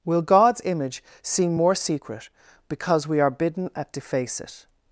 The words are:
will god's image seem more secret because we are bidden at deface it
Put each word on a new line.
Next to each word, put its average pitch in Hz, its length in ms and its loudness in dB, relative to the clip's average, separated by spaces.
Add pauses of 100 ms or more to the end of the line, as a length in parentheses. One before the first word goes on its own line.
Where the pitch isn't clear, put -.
will 170 160 0
god's 202 420 4
image 147 400 -4 (180)
seem 175 320 0
more 170 220 2
secret 127 540 -6 (380)
because 151 400 -2
we 151 120 0
are 143 100 4
bidden 165 440 -4
at - 180 -10
deface 131 480 -6
it - 260 -18 (260)